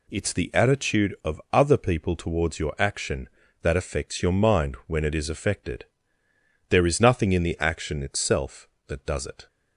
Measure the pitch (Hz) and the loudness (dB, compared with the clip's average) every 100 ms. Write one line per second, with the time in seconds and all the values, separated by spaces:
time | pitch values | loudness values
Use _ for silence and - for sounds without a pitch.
0 | _ 104 - - - 87 120 139 - 107 | _ -8 -6 -4 0 2 2 2 0 0
1 | 101 - 80 80 - 117 147 131 - 82 | 0 -2 -6 -8 0 2 4 2 2 -2
2 | - 82 - 82 85 - 76 - 101 - | -2 -4 -4 0 -2 -2 -6 -2 -4 -2
3 | - 67 64 _ _ _ 85 85 - 78 | -8 -8 -10 _ _ _ 0 0 -2 -6
4 | 69 - 90 92 110 98 71 69 - 78 | -6 -2 0 4 4 4 0 -6 -4 -2
5 | 76 76 76 78 104 98 76 60 - _ | 0 -2 -4 -4 -4 -4 -8 -12 -14 _
6 | _ _ _ _ _ _ _ 92 87 82 | _ _ _ _ _ _ _ 4 4 4
7 | 117 127 101 90 85 - 78 82 - 76 | 4 4 2 2 0 0 -2 -4 -6 -6
8 | 67 - - 92 67 - _ _ _ 71 | -6 -6 -2 -2 -2 -12 _ _ _ -10
9 | - 71 - - - _ _ | -8 -8 -8 -16 -20 _ _